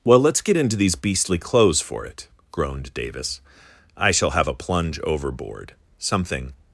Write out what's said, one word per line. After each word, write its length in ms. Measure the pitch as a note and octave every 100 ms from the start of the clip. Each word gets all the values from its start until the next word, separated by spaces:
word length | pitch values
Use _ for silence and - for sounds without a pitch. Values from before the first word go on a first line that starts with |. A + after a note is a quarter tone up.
"Well, 160 | A#2+ B2
let's 220 | D3 E3
get 160 | - F3
into 220 | C3 G#2+
these 180 | G2 F2
beastly 420 | G#2 F#2+ - F2+
clothes 440 | - A#2+ G#2 D#2
for 240 | - A1 -
it," 220 | - - _ _
groaned 420 | - C#2+ C#2 C2
Davis. 480 | - A#1+ B1+ B1 - _ - - _ _ -
"I 140 | G2+
shall 180 | F2+ E2
have 180 | E2+ D2+
a 60 |
plunge 440 | C2 - F2+ E2 D2
overboard." 720 | - D2+ C#2 B1+ A1 G1+ G1+ _ _ _
Something 560 | - G2 F2 C#2 C2 - _